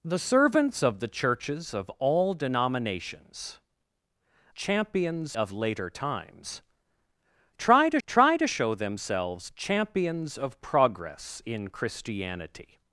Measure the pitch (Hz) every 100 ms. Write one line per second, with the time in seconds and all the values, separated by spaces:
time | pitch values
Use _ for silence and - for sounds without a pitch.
0 | 165 175 - 254 285 302 285 - 131 98
1 | 117 - 131 120 - 147 165 107 95 -
2 | 135 165 185 175 139 127 127 127 113 92
3 | - 85 - - - - _ _ _ _
4 | _ _ _ _ _ - - 202 208 190
5 | 175 165 156 113 101 101 110 107 90 -
6 | 143 113 - - - - _ _ _ _
7 | _ _ _ _ _ - - 254 320 311
8 | - - 277 330 302 - 113 104 104 101
9 | - 95 90 90 - - - 202 214 196
10 | 175 165 156 - 135 - - 147 127 90
11 | 82 73 - - - 113 98 - 117 -
12 | - 101 92 90 80 - - _ _